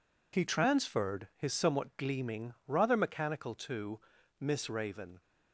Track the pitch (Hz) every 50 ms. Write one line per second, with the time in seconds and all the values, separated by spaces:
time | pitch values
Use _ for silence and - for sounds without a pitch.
0 | _ _ _ _ _ _ - 190 170 - - - 220 262 285 277 - - - 117
1 | 101 95 101 98 - - _ _ - 135 - - - 165 143 139 - 131 _ -
2 | 139 135 139 131 127 117 110 107 113 120 117 _ _ - 131 165 208 233 254 220
3 | 185 - - - 156 151 156 - - 123 110 - - - 135 110 104 104 107 -
4 | _ _ _ _ _ _ _ _ 135 143 147 139 - - 110 110 107 104 101 110
5 | 98 87 90 92 _ _ _ _ _ _